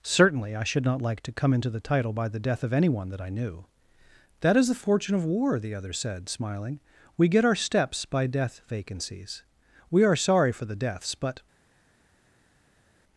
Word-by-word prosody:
Certainly, 130 - +4
I 110 - -4
should 130 +4 0
not 130 0 +1
like 115 -3 -3
to 130 - -9
come 135 +4 +2
into 125 0 0
the 115 -1 -6
title 130 -4 -1
by 115 +1 -2
the 110 +1 -7
death 125 +2 -2
of 125 -1 -2
anyone 130 - +2
that 95 0 -10
I 90 - -9
knew." 95 -3 -7 0.7
"That 170 +7 +5
is 260 -1 +6
the 250 - +1
fortune 205 -4 0
of 195 -3 +1
war," 195 - 0
the 110 -1 -8
other 95 -2 -10
said, 90 +2 -5
smiling. 110 +6 -6 0.4
"We 170 0 +6
get 220 +7 +5
our 235 -2 +5
steps 200 0 0
by 135 -1 -1
death 130 -2 -3
vacancies. 100 -3 -9 0.5
We 185 +5 +6
are 200 -5 +6
sorry 175 -1 +4
for 120 - -9
the 105 -2 -8
deaths, 100 -4 -4
but 130 -1 -6
125 Hz, 190 wpm, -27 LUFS, 105-170 Hz, 0.7 s, is